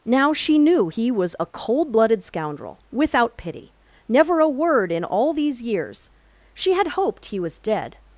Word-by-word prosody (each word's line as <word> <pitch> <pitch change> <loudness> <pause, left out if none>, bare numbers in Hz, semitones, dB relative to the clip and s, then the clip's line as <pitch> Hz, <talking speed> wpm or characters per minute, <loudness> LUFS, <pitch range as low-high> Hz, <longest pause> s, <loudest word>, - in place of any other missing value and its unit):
Now, 270 +6 +3
she 305 0 +3
knew 300 - +4
he 230 +9 -2
was 185 -7 -2
a 165 - -2
cold 255 - -3
blooded 225 -2 +3
scoundrel, 150 -4 -6
without 240 -4 +1
pity. 165 -3 -14 0.3
Never 320 +8 +4
a 315 0 +5
word 300 - +1
in 170 0 -2
all 230 - 0
these 295 -5 -2
years. 230 -3 -5 0.5
She 375 - +1
had 400 +2 +1
hoped 390 +3 -3
he 200 - -7
was 165 -3 -6
dead. 215 0 -4
245 Hz, 175 wpm, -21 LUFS, 195-310 Hz, 0.5 s, a